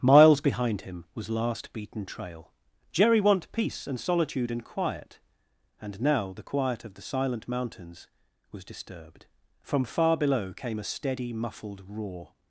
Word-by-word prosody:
Miles 145 +2 +11
behind 125 -7 0
him 90 -2 -11
was 110 0 -8
last 115 +1 -2
beaten 105 -2 -8
trail: 85 -3 -10 0.4
Jerry 220 +5 +6
want 200 -3 +3
peace 230 - -3
and 130 -3 -4
solitude 155 -8 0
and 120 -1 -4
quiet. - - -5 0.6
And 105 0 -9
now 125 -9 +2
the - - -12
quiet 130 -4 -2
of 110 -5 -13
the - - -15
silent 130 -4 -2
mountains 110 -9 -6 0.4
was - - -12
disturbed. 80 -2 -13 0.3
From 140 -3 0
far 165 +6 +3
below 135 - 0
came 115 -1 -5
a - - -7
steady, 130 -2 -3
muffled 105 -3 -7
roar. 100 -4 -8
120 Hz, 155 wpm, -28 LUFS, 105-140 Hz, 0.6 s, Miles